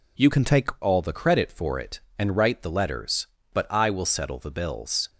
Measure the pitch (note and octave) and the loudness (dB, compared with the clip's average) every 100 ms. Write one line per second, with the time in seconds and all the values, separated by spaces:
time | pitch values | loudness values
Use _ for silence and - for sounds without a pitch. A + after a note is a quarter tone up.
0 | _ - C#3 C#3+ B2 C#3+ - - G2+ F#2 | _ 4 4 4 4 2 2 -4 2 2
1 | E2+ - E3+ E3 E2+ - D#2 C2 - - | 0 -2 0 2 0 -4 -4 -4 -8 -14
2 | _ - G2+ F#2+ A2 A#2+ E2+ F2+ F#2 B1 | _ -2 0 4 2 2 -4 -2 -2 -4
3 | - - - _ _ G2+ - G#2+ A2 F#2+ | -6 -6 -6 _ _ -4 -2 0 0 0
4 | F2+ - C#2 C2 D2+ C#2+ E2+ A1+ A1 - | -2 -2 -4 -8 -8 -6 -6 -6 -6 -6
5 | - | -4